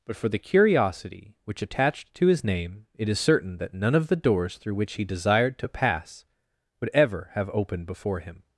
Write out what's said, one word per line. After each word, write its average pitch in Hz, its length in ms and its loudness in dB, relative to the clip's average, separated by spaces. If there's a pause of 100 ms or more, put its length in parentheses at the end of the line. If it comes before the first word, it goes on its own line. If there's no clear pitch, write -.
But 110 100 -8
for - 140 -2
the 101 100 -2
curiosity 110 960 2 (100)
which - 160 -8
attached - 540 -2
to 180 120 2
his 180 160 2
name 92 520 -4
it 110 120 -2
is 104 120 0
certain 95 380 0
that 90 160 -8
none 107 220 0
of 160 120 2
the 190 80 2
doors 98 420 0
through 104 180 -6
which 104 180 -2
he 107 120 -4
desired 104 540 2
to 113 100 -6
pass - 560 -4 (540)
would 117 140 -4
ever 131 400 2
have 98 160 -2
opened 95 380 -4
before 92 360 -4
him. 87 220 -16 (140)